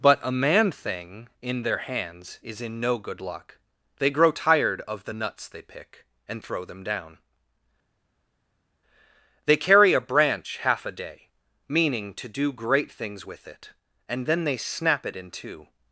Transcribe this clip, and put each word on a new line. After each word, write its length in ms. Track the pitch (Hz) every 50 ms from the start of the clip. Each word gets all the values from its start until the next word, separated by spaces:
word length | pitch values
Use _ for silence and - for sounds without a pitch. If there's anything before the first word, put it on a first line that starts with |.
But 180 | - 139 139 - -
a 80 | 127
man 400 | 127 127 131 143 170 208 226 196
thing 580 | - - - 107 95 90 87 85 92 107 117 - _ _
in 200 | - 123 123 123
their 180 | 113 117 107 -
hands 600 | - - 131 117 92 85 85 87 87 - - -
is 180 | - 117 110 104
in 200 | 120 113 113 117
no 180 | 117 123 123
good 240 | 113 101 101 95 90
luck. 380 | 95 92 82 82 - - - _ _ _ _ _ _ _ _ _
They 100 | 135 143
grow 220 | 139 147 165 165
tired 500 | 151 - - 160 160 156 123 107 98 87 -
of 160 | - 107 104 -
the 100 | -
nuts 360 | 107 110 110 - - - -
they 140 | - - 82
pick, 440 | 82 - - 78 76 _ - - _ _ _ _ _
and 180 | - 113 113
throw 220 | - - 113 90 92
them 200 | 92 92 95 95
down. 340 | 107 107 95 82 80 82 _ _ _ _ _ _ _ _ _ _ _ _ _ _ _ _ _ _ _ _ _ _ _ _ _ _ _ _ _ _ _ _ _ _ _ _ _ _ _ _ _ _ _ _ _ _
They 100 | - 151
carry 380 | 151 - 175 196 202 208 190 156
a 60 | 131
branch 580 | 113 - 127 147 151 143 110 95 - - - -
half 260 | - 131 120 - -
a 80 | 107
day, 380 | 95 92 90 82 76 - _ _ _ _ _ _ _ _ _ -
meaning 440 | 139 165 165 151 131 113 101 101 95
to 140 | - - 117
do 240 | 101 135 143 147
great 400 | 135 110 113 117 - 147 123 -
things 340 | - - 120 104 104 98 87
with 220 | 98 87 - _
it, 280 | 85 73 _ - - - _ _ _ _ _ _ -
and 180 | 120 131 123
then 180 | 143 160 175 165
they 120 | 151 135
snap 500 | 117 - - - - 165 165 151 135 -
it 100 | 107 92
in 140 | 92 90 90
two. 380 | - - - 117 90 78 76 _ _ _ _ _